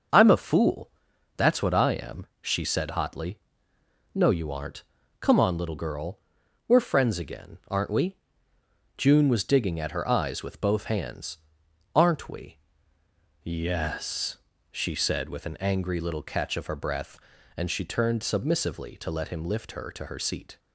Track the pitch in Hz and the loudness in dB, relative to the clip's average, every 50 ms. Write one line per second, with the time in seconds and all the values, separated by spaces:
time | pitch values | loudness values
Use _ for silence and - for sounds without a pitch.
0 | _ _ - 165 240 220 147 - - - - 190 240 127 - - - _ _ _ | _ _ 6 8 10 10 8 6 4 2 4 4 4 4 2 0 -10 _ _ _
1 | _ _ _ _ _ _ _ - 110 151 - - - 92 85 95 120 139 98 - | _ _ _ _ _ _ _ 0 2 2 2 2 0 2 4 4 2 2 0 -2
2 | - 58 55 85 92 _ _ _ - - - - 87 - - - 78 73 - 82 | -6 -8 -10 -12 -12 _ _ _ -6 -6 -4 -4 -4 -2 -2 -2 -4 -2 -2 -4
3 | 78 - - 71 80 87 104 _ _ _ _ _ _ _ _ _ _ _ _ _ | -4 -4 -6 -6 -6 -6 -6 _ _ _ _ _ _ _ _ _ _ _ _ _
4 | _ _ _ 196 190 139 95 82 82 73 69 71 71 71 - - _ _ _ _ | _ _ _ 2 2 2 2 2 -2 -4 -6 -6 -8 -8 -10 -14 _ _ _ _
5 | _ _ _ _ - - 262 175 117 95 87 85 85 80 80 76 82 80 73 73 | _ _ _ _ 2 4 4 6 4 4 2 0 -2 -4 -4 -4 -4 -4 -4 -4
6 | 76 87 101 _ _ _ _ _ _ _ _ _ _ - 233 254 - - - 143 | -6 -8 -10 _ _ _ _ _ _ _ _ _ _ 4 4 4 4 4 2 2
7 | 131 120 98 87 82 - 62 52 50 - 104 - _ - 98 98 101 - 104 117 | 4 2 0 -2 -4 -8 -10 -12 -12 -16 -18 -20 _ -2 -2 -2 0 0 0 0
8 | 160 190 - _ _ _ _ _ _ _ _ _ _ _ _ _ _ _ _ - | 0 -2 -4 _ _ _ _ _ _ _ _ _ _ _ _ _ _ _ _ 2
9 | - 135 147 151 147 139 123 104 - - 139 139 113 95 82 82 78 78 90 87 | 4 6 8 8 6 6 4 2 2 2 2 2 4 0 -2 -2 -4 -2 -2 -4
10 | - - 127 104 76 69 65 - - 73 - - - 101 107 104 - - 113 101 | 0 2 2 2 2 -2 -4 -6 -8 -10 -6 -2 0 0 0 0 0 -2 -2 -2
11 | 73 62 53 50 - - - _ _ _ _ _ _ _ _ _ _ _ _ 147 | -2 -4 -8 -10 -12 -14 -14 _ _ _ _ _ _ _ _ _ _ _ _ 4
12 | 170 175 160 - - - - - - - - _ _ _ _ _ _ _ _ _ | 4 4 2 -2 -6 -12 -12 -12 -12 -16 -18 _ _ _ _ _ _ _ _ _
13 | _ _ _ _ _ _ _ _ _ 85 85 82 82 87 90 82 78 73 - - | _ _ _ _ _ _ _ _ _ -4 -4 -2 0 0 0 0 -2 -4 -4 -6
14 | - - - - - - - _ _ _ _ _ _ _ - - - 90 78 - | -8 -8 -8 -6 -8 -8 -8 _ _ _ _ _ _ _ -8 -6 -4 -4 -2 -2
15 | - - 87 71 69 - 73 71 - 82 76 - 95 98 98 95 90 90 90 85 | -2 -2 -2 -2 -4 -6 -8 -8 -8 -8 -8 -2 -2 0 0 0 0 -2 -2 -2
16 | 82 85 82 78 - - - 87 73 - - 92 - - 78 73 - 73 71 69 | -2 -2 -4 -4 -8 -4 -4 -4 -2 -2 -4 -6 -4 -6 -8 -4 -4 -4 -4 -4
17 | 73 - - - _ - - - _ _ - - 90 90 - - 92 - - - | -6 -10 -14 -20 _ -20 -20 -20 _ _ -8 -6 -4 -4 -2 -4 -6 -4 0 0
18 | 117 117 117 110 - - - 98 107 147 170 - - 87 - - 67 62 73 - | 0 2 0 -2 -2 -2 -2 -2 0 0 -2 0 -2 -4 -4 -6 -10 -12 -12 -10
19 | - 90 80 80 80 - 90 80 80 85 104 110 - - - - - - - - | -8 -4 -4 -4 -4 -4 -6 -6 -4 -4 -4 -4 -6 -10 -12 -10 -10 -10 -10 -10
20 | 76 - 69 - - - - - - - - _ _ _ | -10 -10 -8 -6 -6 -6 -6 -6 -10 -16 -20 _ _ _